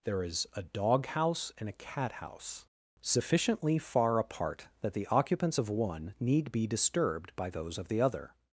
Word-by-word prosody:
There 100 Hz, -4 st, -1 dB
is 85 Hz, -1 st, -1 dB
a 105 Hz, -, -6 dB
dog 110 Hz, -, +2 dB
house 160 Hz, +1 st, 0 dB
and 110 Hz, -, -6 dB
a -, -, -9 dB
cat -, -, -5 dB
house, -, -, -10 dB, 0.4 s
sufficiently 160 Hz, -, +3 dB
far 115 Hz, -7 st, +3 dB
apart 110 Hz, -, -3 dB
that -, -, -3 dB
the 100 Hz, -1 st, -4 dB
occupants 160 Hz, -, +3 dB
of 125 Hz, -6 st, +1 dB
one 100 Hz, -5 st, -3 dB
need 140 Hz, +5 st, +2 dB
be 115 Hz, -1 st, +1 dB
disturbed 110 Hz, 0 st, +2 dB
by 90 Hz, -1 st, -4 dB
those 80 Hz, -1 st, -6 dB
of 90 Hz, -2 st, -8 dB
the 110 Hz, -, +1 dB
other. 130 Hz, 0 st, +1 dB
115 Hz, 175 wpm, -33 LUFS, 100-145 Hz, 0.4 s, sufficiently